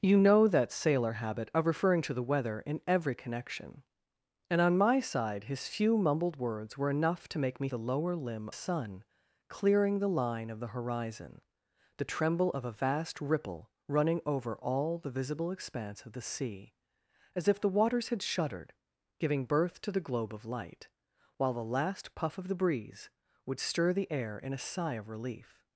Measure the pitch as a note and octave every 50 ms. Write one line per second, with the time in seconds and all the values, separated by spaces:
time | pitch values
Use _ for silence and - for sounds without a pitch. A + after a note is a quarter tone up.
0 | - F#3 G3+ G3+ G3 G3 G#3 G#3+ A3 G#3+ F3+ C#3 A#2+ - - - - D#3+ C#3+ C3
1 | A#2 A2+ A2+ G#2+ A2+ A2 G#2+ A2+ A2 - - D#3+ D#3 E3 D#3 - - F#3+ F3+ E3+
2 | D3+ - A#2+ B2 B2 B2 C#3+ C#3+ A#2+ A2+ G#2+ A2 - - D3 - _ - F#3 F3+
3 | D#3+ D3 A#2+ - - B2 A#2 A#2+ A#2+ - - - - C#2 - - - _ _ _
4 | _ _ _ _ _ _ _ _ _ _ F3 E3+ F3 F3 F3 F#3 G3 A3+ C4 C4+
5 | B3 - - C3+ A2+ G#2+ G#2 G2+ G2+ A2+ C#3 C3 - - - - G#3 A3 A3+ A3
6 | F#3+ D#3 C#3+ D#3+ E3+ F3 D#3+ C3+ B2+ A#2+ A2 G#2+ A2 A2 - C3+ C#3 C#3+ C#3 D3
7 | D#3+ E3 F3+ - - - - D#3+ C3+ B2+ B2+ - C#3 C3+ C3 A2+ A2+ A#2+ B2+ C#3+
8 | D#3+ F3 F3 E3+ C3+ A#2+ A2+ A2 G#2+ G#2 - - - - F3 D#3+ A#2+ G#2 F#2+ F#2
9 | - _ _ _ _ _ _ _ _ _ - - - G3+ G3+ G3+ G3+ G3+ G3+ G3
10 | G3+ G3+ F#3 D3 B2 A#2+ A#2 A2+ A2+ A2+ A2+ G#2+ A#2+ A2 G2+ B2 A#2 B2 A#2+ A#2+
11 | A#2 A2+ G#2+ - E2 C2 - - _ _ _ _ _ _ _ _ _ _ _ -
12 | C#3 - - - D#3 D#3+ E3+ E3+ F#3 F3+ - C#3 A#2 B2 A2 - C#3 C3 C#3+ D3+
13 | E3 - - - D#3 C#3 D#3 D3 - G#2 F2 D#2+ - _ _ _ _ - C#3 D3+
14 | D3+ E3 E3+ E3+ - D3+ D3 C3+ A#2 A#2+ A2 - - B2+ C3 C3+ D3 D#3+ E3+ E3+
15 | E3 C#3+ A#2+ C3 C3 B2+ D3+ D3+ E3 F3 F#3 - - - - B2+ G#2+ G2+ G2+ -
16 | - A2+ A2 B2+ - - - - C#3 A#2 G2+ F#2+ G#2 - _ _ _ _ _ _
17 | _ _ _ _ _ _ _ F#3 D#3+ G3+ G3 G3+ - G3+ F#3 G3+ G#3+ A#3 B3 A#3+
18 | A3+ - B3 G3 - - - - E3 C3+ G2+ F2 D#2 - _ _ _ _ _ _
19 | _ _ _ _ - C#3+ D3 C#3 B2+ A#2 D3 D3+ E3+ F3 - - - G#3+ F3 F#3+
20 | D#3+ - B2+ A#2 A2+ G2+ A2+ G2+ G#2+ A2 B2 A#2+ F#2+ - - _ - - _ _
21 | _ _ _ _ _ _ _ _ C3+ C3 B2 A#2+ A2+ A2+ A#2+ C3 D3+ F3+ G3 -
22 | - - _ - D#3+ D#3 - - F3+ F#3 F#3+ F3 F#3 F3+ D3+ A#2 G#2+ - - -
23 | - - _ _ _ _ _ _ _ - C3+ - - - - - E3+ F3 F3+ G3
24 | F#3+ - D#3 C#3 A#2+ A2 G#2 G#2 - C3+ C3+ C3 - - - F#3 E3+ D#3 B2+ A2
25 | G2+ A2 A2 A2 A2+ B2+ A2+ - - - _ _ _ _ _